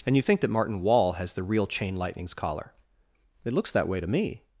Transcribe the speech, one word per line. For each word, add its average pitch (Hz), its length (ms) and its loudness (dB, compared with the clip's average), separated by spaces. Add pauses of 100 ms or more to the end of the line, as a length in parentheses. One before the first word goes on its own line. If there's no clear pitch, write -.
"And 127 100 4
you 135 60 6
think 202 200 2
that 131 80 2
Martin 107 320 0
Wall 98 320 4
has 87 200 -6
the 92 100 -4
real 101 240 2
Chain 95 280 -4
Lightning's 90 380 -6
Collar?" 78 400 -6 (720)
"It 120 80 -2
looks 139 180 -2
that 95 160 0
way 92 120 -2
to 85 80 -4
me. 143 360 -2 (160)